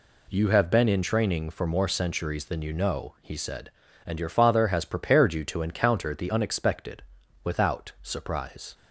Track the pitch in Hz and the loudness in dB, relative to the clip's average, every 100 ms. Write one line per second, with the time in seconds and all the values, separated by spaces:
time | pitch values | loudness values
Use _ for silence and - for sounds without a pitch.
0 | _ _ - 95 104 104 87 113 120 98 | _ _ -6 -2 4 4 4 4 4 2
1 | 90 - 107 85 80 - 85 85 95 - | 0 0 0 0 -4 -4 -2 0 0 -2
2 | 87 - 78 76 - 82 78 78 98 71 | -2 -2 -4 -6 -6 -6 -4 -2 -2 -2
3 | - _ - 78 - 67 - _ _ _ | -8 _ -12 -10 -8 -10 -12 _ _ _
4 | - 80 80 - 117 113 110 87 - 90 | -10 -6 -2 4 4 6 2 0 -2 -8
5 | - 143 113 80 76 85 82 - 120 113 | 4 6 6 2 -4 -4 -6 0 0 2
6 | 76 76 90 110 113 - 110 - - - | -4 -6 -2 -2 -2 0 -2 -2 -10 -14
7 | - - _ _ 90 90 95 - - - | -20 -20 _ _ -4 0 0 0 -10 -18
8 | - - - 76 65 - - - _ | -12 -10 -4 -6 -6 -14 -20 -20 _